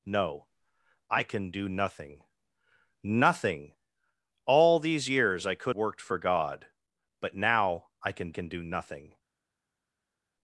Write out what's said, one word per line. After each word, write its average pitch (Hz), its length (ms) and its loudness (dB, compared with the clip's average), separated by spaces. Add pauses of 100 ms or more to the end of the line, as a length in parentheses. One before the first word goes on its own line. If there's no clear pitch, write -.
No; 92 420 -2 (640)
I 104 120 0
can 98 280 -6
do 98 180 -4
nothing 90 540 -4 (800)
nothing! 101 720 0 (720)
All 165 340 6
these 151 300 -2
years 104 360 2
I 95 80 0
could 117 220 -2
worked 90 260 -4
for - 180 -4
God; 82 500 0 (520)
but 92 160 -6
now 101 520 0 (140)
I 101 100 -4
can 87 200 -8
can 85 200 -8
do 85 140 -8
nothing!' 82 520 -10 (1300)